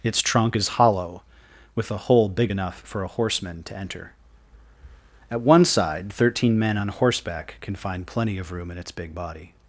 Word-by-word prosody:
Its 110 -7 +2
trunk 115 -1 +2
is 105 +2 -1
hollow, 90 -6 +3 0.5
with - - -4
a - - -4
hole 115 -5 +4
big 115 +2 -1
enough 95 -3 -5
for 105 -4 -7
a - - -6
horseman 90 -5 -3
to 90 - -13
enter 95 -1 -11 1.2
at 115 0 -3
one 160 +7 +8
side. 100 - 0
Thirteen 120 0 +2
men 110 -1 0
on 100 0 -3
horseback 120 +4 -2
can 100 - -8
find 95 -2 -8
plenty 110 -1 -3
of 95 -1 -10
room 90 0 -10
in 85 - -13
its 90 - -11
big 85 -2 -12
body. 85 -1 -12
100 Hz, 185 wpm, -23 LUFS, 90-115 Hz, 1.2 s, one